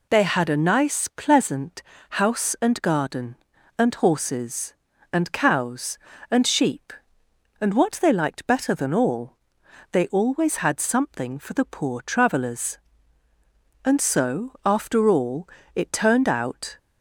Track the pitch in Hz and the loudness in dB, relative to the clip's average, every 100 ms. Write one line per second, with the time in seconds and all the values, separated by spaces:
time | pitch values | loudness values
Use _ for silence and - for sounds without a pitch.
0 | _ 220 185 185 165 147 165 226 285 - | _ 2 4 2 2 2 2 2 0 -2
1 | - - - 294 - 139 156 - - - | -6 -6 4 4 4 -6 -8 -14 -20 -20
2 | - - 202 240 - - 233 240 180 151 | -10 0 0 0 -6 -2 0 0 0 0
3 | 135 131 120 120 _ _ _ - 240 - | -2 -6 -10 -14 _ _ _ 0 0 4
4 | 196 151 - 123 120 - - _ _ _ | 2 2 -2 -6 -6 -8 -10 _ _ _
5 | _ 175 175 - 285 151 123 123 - - | _ -2 -2 2 2 2 -2 -8 -10 -12
6 | - - - 247 247 - 269 - - - | -18 -20 0 2 2 2 0 0 -14 -20
7 | _ _ _ _ _ _ 208 208 392 - | _ _ _ _ _ _ 0 2 0 2
8 | 349 196 151 - - 254 - 196 135 170 | 2 2 -2 -4 -2 -2 0 -2 0 0
9 | 233 120 120 _ _ _ _ - - 185 | 0 -2 -8 _ _ _ _ -20 -2 -2
10 | 175 190 233 269 320 - 160 143 - 247 | 0 0 0 0 -2 0 -2 -2 -2 -2
11 | 285 - 127 135 - 214 262 - 139 123 | -2 -6 -8 -8 -6 -4 -4 -4 -6 -6
12 | - - 247 143 123 120 - - _ _ | -4 0 2 0 -4 -6 -8 -10 _ _
13 | _ _ _ _ _ _ _ _ 262 277 | _ _ _ _ _ _ _ _ 0 0
14 | - 156 127 139 247 - 196 208 - 233 | 2 0 0 -4 -8 -4 0 0 0 2
15 | 214 170 123 135 - - _ - 175 - | 4 2 0 -6 -12 -20 _ -6 -4 0
16 | 220 240 262 120 120 - - - _ _ | 2 4 2 0 -4 -8 -16 -16 _ _